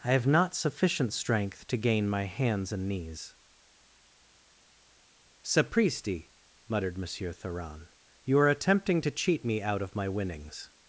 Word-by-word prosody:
"I 125 - 0
have 130 -2 +4
not 175 +6 +4
sufficient 155 - +1
strength 100 -4 -2
to 125 - -1
gain 110 -3 +2
my 100 -1 -1
hands 100 -1 -2
and 95 -2 -4
knees." 85 -5 -7 2.1
"Sapristi!" 115 - +1 0.4
muttered 95 -5 -2
Monsieur 90 0 -6
Thuran. 85 -2 -10 0.4
"You 135 +2 +4
are 145 0 +7
attempting 185 +4 +3
to 150 - 0
cheat 170 -1 0
me 110 -2 -1
out 100 -1 -1
of 95 +1 -8
my 100 -1 -2
winnings." 90 -7 -6
105 Hz, 140 wpm, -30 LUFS, 95-140 Hz, 2.1 s, are